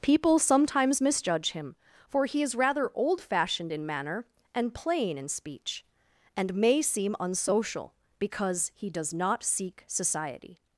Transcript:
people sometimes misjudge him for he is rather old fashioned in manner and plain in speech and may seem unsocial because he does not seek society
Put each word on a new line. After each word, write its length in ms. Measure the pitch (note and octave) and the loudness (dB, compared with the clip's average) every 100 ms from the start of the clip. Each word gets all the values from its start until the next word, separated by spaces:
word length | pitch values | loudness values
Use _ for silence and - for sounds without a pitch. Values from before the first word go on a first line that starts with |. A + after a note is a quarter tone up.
people 380 | - D4+ E4+ D#4+ | 4 4 6 4
sometimes 600 | - C4+ D4 C#4 C4 C4+ | 6 6 4 2 2 2
misjudge 500 | C4+ G3 - E3 - | 2 0 -2 -2 -2
him 240 | E3 C#3+ - _ - _ | -6 -10 -14 _ -20 _
for 180 | C#4+ C#4 | 0 0
he 160 | D4 | 0
is 140 | C#4+ A#3 | 0 2
rather 340 | C4 C#4+ C4 | 0 2 -2
old 280 | - C#4 F#4 | 0 0 0
fashioned 500 | - F#3 E3+ - E3+ | 0 0 0 -2 -4
in 140 | D3+ | -4
manner 420 | D3+ C#3+ D3 F#3+ A#3+ _ _ | -4 -4 -4 -6 -8 _ _
and 200 | B3 A#3+ | -2 -2
plain 440 | A#3+ D#4+ F4 G#3 C#3 | -2 -2 0 -2 -4
in 100 | C3+ | -6
speech 560 | - D#3 C#3 - - _ _ _ _ _ - | -8 -8 -10 -10 -10 _ _ _ _ _ -4
and 180 | F#3+ | -2
may 260 | F#3+ A3+ C#4+ | 2 4 4
seem 360 | D4 A3 G3+ G#3+ | 2 0 -2 -2
unsocial 760 | F3+ F#3 - G#3 G#3+ D#3 - _ _ _ | -4 -2 2 2 2 -8 -10 _ _ _
because 520 | G3+ - G3 F3+ - | -6 -2 -2 0 -4
he 160 | _ G3+ | _ -6
does 220 | E3 D#3 | -4 -4
not 320 | E3 F#3 - | -2 0 0
seek 400 | - - F#3 - - | -2 -2 -4 -10 -6
society 760 | - F3+ D#3 D#3 - - E3+ _ | -2 -2 -2 -4 -8 -16 -20 _